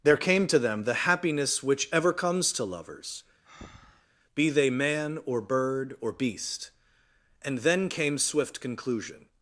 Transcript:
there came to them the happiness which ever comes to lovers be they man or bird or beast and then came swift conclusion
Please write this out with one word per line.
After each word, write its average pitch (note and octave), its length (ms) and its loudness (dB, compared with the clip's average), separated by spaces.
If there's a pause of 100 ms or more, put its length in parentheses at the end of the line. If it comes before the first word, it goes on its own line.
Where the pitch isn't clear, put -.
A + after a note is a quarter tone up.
there D3 140 8
came F#3+ 300 2
to D#3 120 4
them G#2+ 260 0
the A#2 200 0
happiness E3+ 560 0
which C#3 300 0
ever E3 200 4
comes F3 420 0
to B2 120 -4
lovers - 580 -12 (1120)
be D3+ 160 4
they C#3 180 4
man D3+ 560 0
or B2 160 -2
bird C3 580 -2
or A2+ 140 -4
beast - 580 -6 (720)
and C3+ 160 -4
then F3 300 2
came D3 300 -2
swift - 420 -2
conclusion A#2 680 -6 (140)